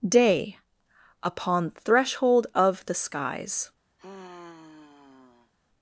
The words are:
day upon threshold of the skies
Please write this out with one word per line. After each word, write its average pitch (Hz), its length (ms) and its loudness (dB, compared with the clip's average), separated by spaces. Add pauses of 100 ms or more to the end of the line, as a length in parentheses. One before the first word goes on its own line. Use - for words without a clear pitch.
day 208 500 4 (640)
upon 175 480 -2
threshold 247 840 2
of 190 320 2
the 175 80 -6
skies - 760 -8 (2000)